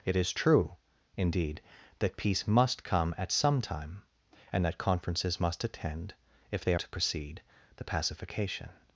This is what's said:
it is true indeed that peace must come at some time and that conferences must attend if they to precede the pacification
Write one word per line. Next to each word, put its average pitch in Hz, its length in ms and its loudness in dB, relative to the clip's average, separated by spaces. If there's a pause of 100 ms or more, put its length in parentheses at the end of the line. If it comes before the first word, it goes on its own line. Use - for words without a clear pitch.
it 92 100 0
is 90 160 2
true 127 440 4 (400)
indeed 85 460 0 (380)
that - 180 0
peace - 300 0
must 120 360 2
come 85 340 2
at 95 140 -4
some 143 300 2
time 78 420 -8 (500)
and 92 120 2
that - 140 0
conferences 90 640 0
must 87 240 0
attend 82 500 -6 (360)
if 98 140 -4
they 87 140 4
to - 100 -6
precede 78 520 -6 (360)
the - 80 -10
pacification - 880 -4 (240)